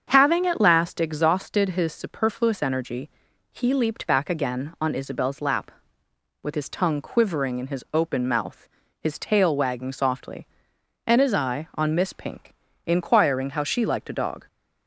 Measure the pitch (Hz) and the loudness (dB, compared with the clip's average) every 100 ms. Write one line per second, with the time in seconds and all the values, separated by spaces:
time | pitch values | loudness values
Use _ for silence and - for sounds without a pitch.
0 | - 269 285 339 359 - 202 165 170 - | 4 4 6 4 0 4 6 6 2 -2
1 | 160 151 160 190 - 208 196 175 165 - | -4 2 2 2 0 -2 0 0 -2 -4
2 | 175 - 220 - 233 208 139 131 123 120 | -14 -2 -2 0 -2 0 -2 -4 -4 -8
3 | 143 _ _ _ _ - 240 277 226 220 | -8 _ _ _ _ -4 0 0 0 -4
4 | - 139 143 165 131 127 147 - 160 135 | 0 0 0 -2 -2 -2 -6 -2 -2 -2
5 | 135 127 131 139 147 117 - - _ _ | -4 -2 -2 -2 -2 -2 -4 -20 _ _
6 | _ _ _ _ 151 151 - - 175 147 | _ _ _ _ -6 -6 -6 -2 -2 -2
7 | - - 220 160 135 123 131 139 - 156 | -2 0 0 0 -2 -4 -6 -8 -2 -2
8 | 165 131 123 117 - - _ _ _ _ | 0 -2 0 0 -2 -12 _ _ _ _
9 | 160 - - 214 185 143 131 127 127 - | -6 -6 0 2 2 2 -2 -2 -8 -2
10 | 135 127 - - - _ _ _ _ _ | -2 -2 -8 -12 -14 _ _ _ _ _
11 | - 240 277 185 131 127 160 - 156 160 | 0 2 4 2 0 -4 -6 -2 0 0
12 | 190 - - - - _ _ _ - 175 | -2 -4 -12 -12 -18 _ _ _ -2 -2
13 | - 226 156 131 135 147 147 - 208 117 | 4 4 4 0 -2 -4 -2 -2 0 -2
14 | - 120 101 - - _ _ _ | -4 -4 -4 -6 -16 _ _ _